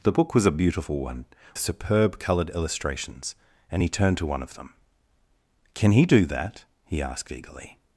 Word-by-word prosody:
The - - +4
book 165 0 +1
was 120 -5 +5
a - - +6
beautiful 85 -4 -1
one 65 -2 -9 0.3
superb 105 -2 +1
colored 90 -2 0
illustrations 80 -6 -5 0.4
and 95 - -1
he 85 - +1
turned 95 -1 +2
to 85 - -3
one 70 -3 -4
of 60 - -13
them. - - -17 1.0
"Can 105 -2 +4
he 135 +10 +7
do 120 - +7
that?" 75 -2 -7 0.2
he 75 - -4
asked 65 -2 -7
eagerly. - - -15
85 Hz, 175 wpm, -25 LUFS, 75-105 Hz, 1.0 s, he